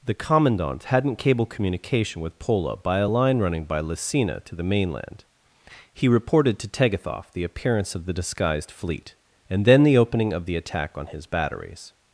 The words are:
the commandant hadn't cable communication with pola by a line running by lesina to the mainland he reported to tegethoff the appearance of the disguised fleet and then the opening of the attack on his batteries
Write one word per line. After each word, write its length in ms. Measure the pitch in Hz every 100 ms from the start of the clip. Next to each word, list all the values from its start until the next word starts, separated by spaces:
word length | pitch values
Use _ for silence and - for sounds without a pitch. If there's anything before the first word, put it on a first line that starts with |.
the 100 | -
commandant 680 | 107 - 156 147 101 76 65
hadn't 320 | - 127 139 113
cable 280 | 139 120
communication 760 | 113 - 98 90 - 120 107 85
with 180 | 82 -
pola 360 | - 107 76
by 220 | 52 87 92
a 100 | 104
line 340 | 117 131 123
running 260 | 92 82 78
by 160 | 78
lesina 600 | 78 82 - 147 101 50 -
to 100 | 85
the 80 |
mainland 640 | 87 101 92 71 - - _ _ _ _ - - _
he 160 | - 131
reported 500 | 120 - 160 135 101
to 80 | 104
tegethoff 640 | - 127 95 - 53 -
the 120 | 92
appearance 500 | 87 - 127 113 95
of 120 | 92 87
the 80 |
disguised 580 | 87 87 - 85 76 -
fleet 420 | - 85 80 - _ _ _ _
and 160 | 92 104
then 180 | 135
the 140 | 147 131
opening 340 | 117 113 110
of 140 | 87 87
the 100 | 85
attack 400 | - 87 76 -
on 120 | 73
his 180 | 76 -
batteries 680 | 85 73 50 50 - - _ _